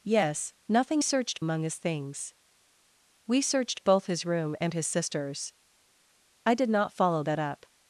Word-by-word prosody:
"Yes. 205 -8 +1
Nothing 260 +7 +3
searched 260 - +1
among 160 0 -2
his 160 0 -3
things. 145 -5 -5 0.9
We 250 +4 +3
searched 265 -3 0
both 195 0 +5
his 175 -3 -2
room 165 -3 -1
and 170 0 -1
his 160 -2 -1
sister's." 150 -4 -2 0.9
I 230 0 +5
did 255 -1 +1
not 205 -1 +2
follow 175 -5 +2
that 155 0 -1
up. 150 -2 -4
175 Hz, 150 wpm, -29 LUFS, 155-230 Hz, 0.9 s, both